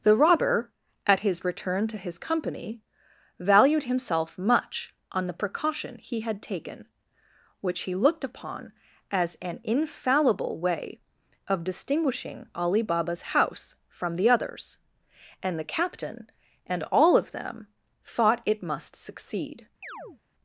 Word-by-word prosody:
The 215 0 +8
robber, 355 - +4 0.3
at 200 -2 +6
his 190 -4 0
return 185 +3 -1
to 215 -1 -6
his 175 -2 -5
company, 300 - -4 0.6
valued 215 +11 +6
himself 240 -13 -1
much 230 +6 +1 0.2
on 185 -1 -1
the 180 - -5
precaution 300 - -3
he 235 -4 -5
had 220 -2 -4
taken, - - -8 0.7
which 180 -2 -2
he 185 - -4
looked 280 - +3
upon 265 +1 -8 0.4
as 175 -3 0
an 175 -2 -6
infallible 265 - +1
way 175 +1 -3 0.5
of 195 -4 0
distinguishing 270 - -1
Ali 175 +6 +1
Baba's 170 -4 -1
house - - +1
from 175 -1 -5
the 195 +8 +4
others; 245 -2 +1 0.6
and 180 -4 -2
the 155 - -7
captain 345 +2 -4 0.3
and - - -2
all 340 +2 +7
of - - -4
them 225 -3 -9 0.3
thought 230 +1 +2
it 215 -1 +1
must 155 -4 -1
succeed. - - -3
210 Hz, 130 wpm, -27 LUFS, 180-260 Hz, 0.7 s, The